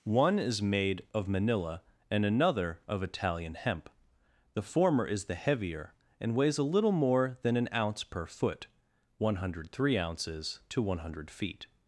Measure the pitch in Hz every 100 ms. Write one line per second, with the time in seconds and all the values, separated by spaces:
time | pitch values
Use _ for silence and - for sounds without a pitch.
0 | - 113 156 202 120 104 104 101 98 92
1 | - 110 95 98 107 110 82 82 _ _
2 | _ 104 104 113 175 117 87 82 - 101
3 | 92 - 95 85 82 80 123 85 - _
4 | _ _ _ _ _ - - 160 185 139
5 | 90 104 - 87 - 139 92 80 78 _
6 | _ _ 110 117 147 147 143 190 214 180
7 | 135 127 131 123 120 120 120 117 107 107
8 | - 90 80 - 113 - - _ _ _
9 | _ _ 107 101 92 82 80 - 139 113
10 | 85 82 - 80 78 - _ - 101 87
11 | 82 80 76 - 98 - - _